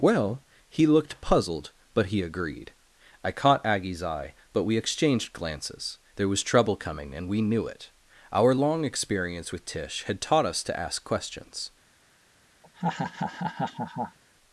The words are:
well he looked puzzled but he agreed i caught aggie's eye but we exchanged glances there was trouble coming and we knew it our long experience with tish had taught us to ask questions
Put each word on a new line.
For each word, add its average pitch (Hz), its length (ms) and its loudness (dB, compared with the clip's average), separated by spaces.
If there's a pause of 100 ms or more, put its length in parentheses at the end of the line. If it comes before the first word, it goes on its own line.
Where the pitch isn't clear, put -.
well 135 400 4 (260)
he 160 200 4
looked 151 340 4
puzzled 90 520 2 (200)
but 107 140 2
he 98 160 0
agreed 80 480 -6 (520)
i 95 80 -2
caught 139 320 4
aggie's 92 380 -2
eye 76 320 -6 (180)
but 104 120 0
we 107 120 2
exchanged 123 560 0
glances - 680 -8 (160)
there 101 140 0
was 98 120 0
trouble 110 360 4
coming 73 360 -8
and 85 140 -8
we 104 140 0
knew 107 260 2
it - 240 -14 (400)
our 120 240 6
long 151 320 2
experience 90 680 -4
with - 140 -10
tish - 380 -8
had 101 160 -4
taught 156 260 4
us 85 180 -2
to - 140 -4
ask 80 260 -6
questions - 640 -6 (2750)